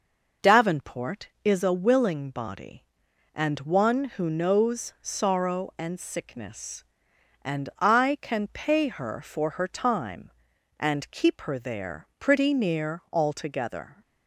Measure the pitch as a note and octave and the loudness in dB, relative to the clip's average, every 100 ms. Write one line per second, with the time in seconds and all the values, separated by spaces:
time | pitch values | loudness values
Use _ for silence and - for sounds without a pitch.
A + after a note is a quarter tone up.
0 | _ _ _ _ G3 A3+ G#3+ D3+ - B2+ | _ _ _ _ 8 8 8 2 -4 -8
1 | B2 G3+ - _ G#3 F#3+ F#3+ F3+ G3 C4 | -6 -8 -14 _ 2 2 2 2 4 4
2 | A3+ D3+ C#3 B2+ A2 G2 B1 - _ _ | 2 -2 -6 -6 -8 -8 -14 -20 _ _
3 | _ _ _ - D#3 C#3+ C#3 F#3 A3 B3 | _ _ _ -4 -2 -2 0 2 4 2
4 | C#4 - E3 D#3+ E3+ G3+ A3+ A#3+ - _ | -4 -4 -2 0 2 2 2 -2 -10 _
5 | - - G3+ F#3 F#3 F3+ F#3+ - E3 F3+ | -12 -2 0 0 0 -4 -6 -8 -8 -8
6 | - F3 - - G#2+ A2 - - _ _ | -8 -10 -10 -14 -14 -14 -14 -16 _ _
7 | _ _ _ _ C3 C#3+ C3+ - G3 A#3 | _ _ _ _ -6 -6 -6 0 4 4
8 | C4 D4 - A3 G#3 - - D#4 D4 - | 2 -2 -4 -4 -4 -6 0 0 0 -4
9 | A#2+ G#2 - - D#3 - F3+ - B3+ G#3+ | -8 -8 -8 -4 -4 -2 -6 -2 -2 -2
10 | A2 F2+ - _ _ _ _ _ D3+ D3 | -6 -12 -18 _ _ _ _ _ -2 -2
11 | - - E4 - - C3 A#2+ A2 F#2 D#2 | -6 0 0 0 -8 -8 -6 -8 -8 -10
12 | - _ - C#4 C#4 C#4 F#3+ D#3+ D#3 E3+ | -14 _ 2 2 2 2 0 0 -4 -8
13 | _ E3+ D3+ - D#3 C#3 A#2 E2+ - D3 | _ 0 0 -2 -8 -6 -6 -8 -12 -20
14 | _ _ | _ _